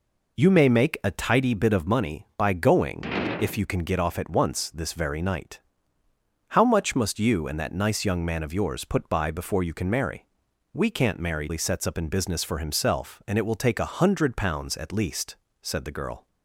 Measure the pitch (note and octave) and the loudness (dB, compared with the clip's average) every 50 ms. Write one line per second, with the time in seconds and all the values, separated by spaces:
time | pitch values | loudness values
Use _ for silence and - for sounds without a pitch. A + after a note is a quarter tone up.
0 | _ _ _ _ _ _ _ - - F#3+ F#3+ F3 C#3+ C3 A#2+ A#2 B2 D#3+ - - | _ _ _ _ _ _ _ 4 6 8 8 8 8 8 8 6 4 2 0 -2
1 | - G2+ - - - - A2+ C3+ C3 B2 A#2+ F#2+ A2+ A2 G#2 F#2+ D#2 F2+ A2+ C3 | -2 -2 -2 -2 0 2 2 4 4 2 0 2 2 2 2 2 2 0 0 0
2 | G#2 D2 D2+ - - _ _ - G#2 G2+ F#2+ E2+ E2 C3 F3 E3+ F2+ C2 G1+ G1+ | 0 -2 -6 -10 -12 _ _ 0 0 0 0 4 4 4 4 4 2 0 -4 -8
3 | - - - - - - - - G#2+ - - A2 F#2+ - - F2+ E2 D#2+ F#2+ F2+ | -8 -6 -4 -4 -4 -4 -4 -4 -4 -4 -2 -4 -4 -2 -2 -4 -2 0 0 0
4 | E2+ E2+ - - - - E2 C#3+ C#3+ D#2 B1+ - - - - D#2 D#2+ - - E2 | 0 0 -2 -4 -8 -2 0 0 0 0 -2 -4 -6 -6 -6 -6 -6 -6 -4 -4
5 | E2 C#2+ D2 D#2 F2 G2 F#2 D2+ - _ - - _ _ _ _ _ _ _ _ | -4 -4 -2 -2 -2 -2 -2 -2 -6 _ -20 -20 _ _ _ _ _ _ _ _
6 | _ _ _ _ _ _ _ _ _ _ - F#3 A3+ B3 A#3 G3+ G3 - - C3+ | _ _ _ _ _ _ _ _ _ _ 4 4 6 6 4 2 2 0 0 0
7 | A2 G2 - - G#2+ A#2+ A#2 E2+ D2+ C2 C#2+ D#2 D#2 B1+ - F2+ G2+ A2 G#2+ - | 0 0 0 0 2 2 2 2 0 -2 -4 -4 -4 -4 -2 0 0 0 0 0
8 | - G2+ F2+ F2 E2+ E2+ E2 D#2+ D#2+ D2 D#2+ G2 G#2 D#2 B1+ A#1+ - _ - E2+ | 0 0 0 0 0 -2 -2 -4 -4 -4 -2 -2 -2 -2 -4 -6 -6 _ -4 -4
9 | - _ - E2 D#2 D#2 D#2+ E2 - - G#2 F#2+ F2+ E2 D#2 - F#2 F#2 G#2+ C3+ | -2 _ -2 0 0 -2 -4 -6 -6 -2 -2 0 0 -2 -4 -4 -2 -2 0 0
10 | B2+ D2+ - - _ _ _ _ _ _ _ _ _ _ - C3+ G3+ A#3 - - | -2 -4 -6 -10 _ _ _ _ _ _ _ _ _ _ -4 -2 -2 -2 0 0
11 | C3+ G#2+ - - E2 E2+ D#2+ D2+ D2+ D#2 E2+ E2 - - F#2 - - F2+ D#2 F2+ | 0 0 0 -2 -2 -2 -2 -2 -2 -4 -4 -4 -2 -2 -2 -2 -2 -4 -4 -4
12 | E2 D#2 F2 F#2+ F2 - E2+ D#2+ - - F2+ D#2 D#2+ D2+ D2 - - A#2+ F2 C2 | -4 -2 -2 -2 -2 -2 -4 -4 -2 -4 -4 -4 -4 -4 -2 0 0 0 0 -2
13 | - - - _ _ - G2+ A2+ G2+ A2 A2+ - - B2 A2 - E2+ - - - | -4 -10 -16 _ _ -2 -2 0 0 0 -2 0 0 0 0 0 -4 -6 0 2
14 | D#3+ G3+ G3+ - D#3+ C3+ A#2 - G#2+ F#2 D#2 C#2+ C#2+ C#2 - - D#2+ - - G#2+ | 4 4 4 2 0 -2 0 0 -2 -2 -2 -2 -6 -6 -8 -8 -8 -4 -2 -2
15 | G#2+ D2 - - - - - _ _ _ _ _ _ - - E2 C2 E2 C#2 D#2 | -2 -2 -4 -8 -10 -10 -12 _ _ _ _ _ _ -6 -6 -6 -6 -6 -8 -6
16 | C#2 B1+ A#1+ - _ _ _ _ | -6 -6 -8 -10 _ _ _ _